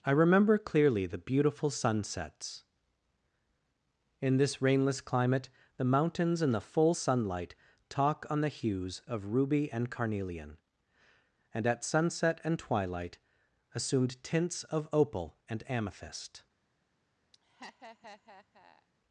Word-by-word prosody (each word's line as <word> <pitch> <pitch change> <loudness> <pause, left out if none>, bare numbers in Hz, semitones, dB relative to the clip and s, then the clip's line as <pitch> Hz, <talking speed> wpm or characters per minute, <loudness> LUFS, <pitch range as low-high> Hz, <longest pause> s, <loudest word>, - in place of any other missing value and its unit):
I 135 - +1
remember 190 +8 +7
clearly 145 - +3
the 100 +4 -8
beautiful 145 - +1
sunsets. 105 - -4 1.6
In 130 -1 +3
this 140 0 +2
rainless 135 +1 +3
climate 130 -1 0 0.3
the - - -4
mountains 170 +6 +2
in 150 -5 +3
the 110 -4 0
full 160 - +3
sunlight 115 - -1 0.3
talk 145 +2 0
on 150 0 0
the 150 - +1
hues 95 -8 -5
of 110 -5 -6
ruby 140 +6 +1
and 120 0 -3
carnelian, 95 -11 -5 1.0
and 115 0 -4
at 120 0 0
sunset 165 +1 +1
and 160 +1 -1
twilight 90 -3 -4 0.5
assumed 130 0 -1
tints 165 +3 -2
of 155 0 -4
opal 95 - 0
and 115 0 -7
amethyst. 115 -7 -7
130 Hz, 110 wpm, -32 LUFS, 110-150 Hz, 1.6 s, remember